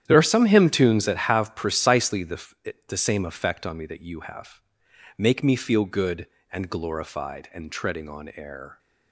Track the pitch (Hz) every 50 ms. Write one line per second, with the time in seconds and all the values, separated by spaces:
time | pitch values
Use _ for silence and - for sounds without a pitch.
0 | _ - 156 151 156 - - 233 247 208 196 208 185 156 - - 135 117 110 107
1 | 98 107 92 87 - - 117 110 104 - - - - 104 - - - 127 123 123
2 | - - - 98 87 80 85 - - - _ _ _ 110 - _ _ - - 95
3 | - - 107 101 92 82 - - - 92 85 - - 92 80 82 80 78 82 -
4 | - 85 85 78 - - - - - - - _ _ _ _ _ _ _ _ _
5 | - - _ - 101 117 127 - 143 139 127 120 - - 117 107 104 92 - 101
6 | 95 90 87 82 - _ _ _ _ _ - 95 98 87 - 87 82 82 80 78
7 | 78 - - 76 69 69 69 71 - - - 87 80 76 - - - 98 85 80
8 | 78 76 73 76 76 73 - - 76 73 71 67 67 71 - _ _ _ _ _
9 | _ _